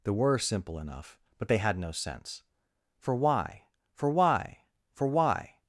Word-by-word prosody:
The 100 - -1
were 130 +5 +3
simple 90 -7 -3
enough, 75 -3 -13 0.2
but - - -7
they 115 - +4
had 105 -3 0
no 85 -2 -7
sense: 80 - -7 0.6
"For 130 - -2
why? 145 +2 0 0.3
For 145 - -1
why? 170 +2 +2 0.3
For 140 - -1
why? 160 +3 +1
120 Hz, 160 wpm, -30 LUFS, 90-145 Hz, 0.6 s, they